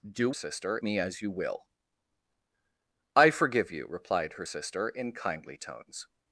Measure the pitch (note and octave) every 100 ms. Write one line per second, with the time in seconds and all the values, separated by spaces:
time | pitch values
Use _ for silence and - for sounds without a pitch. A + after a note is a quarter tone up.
0 | G#2 G2+ B2 C#3 D#2 - F#2 A2 G#2+ G#2
1 | F2+ F2+ G#2 F#2 C#2 G1+ _ _ _ _
2 | _ _ _ _ _ _ _ _ _ _
3 | _ C3+ D#3 - D3 A#2+ G2 D#2 B1 F2
4 | - F#2 D#2 - F2 D2+ - F#2 A2+ B2+
5 | B2 A#2 G2 D#2+ D2 C#2+ - A#1+ - -
6 | - _ _